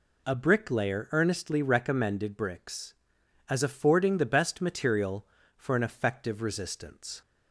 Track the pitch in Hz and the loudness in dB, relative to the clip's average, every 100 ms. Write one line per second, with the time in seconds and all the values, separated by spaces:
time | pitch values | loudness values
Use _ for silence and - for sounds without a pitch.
0 | _ _ - 127 147 214 - 117 101 98 | _ _ -4 0 4 4 4 0 0 -2
1 | 123 156 170 175 - 151 135 123 127 131 | -2 2 2 0 -2 0 4 2 2 0
2 | 107 98 104 101 101 87 - - - _ | 0 -2 -4 -4 -6 -6 -12 -14 -14 _
3 | _ _ _ _ - 135 139 - 147 175 | _ _ _ _ -6 -2 -2 2 4 4
4 | 190 190 123 139 165 - 175 - 131 104 | 4 0 2 2 0 -4 -6 -2 0 0
5 | 101 98 - _ _ _ - 123 117 - | 0 -6 -12 _ _ _ -2 -2 -2 -2
6 | 120 120 117 104 113 101 92 - 76 - | -4 -2 -8 -4 -4 -4 -8 -10 -14 -16
7 | - - _ _ _ | -16 -16 _ _ _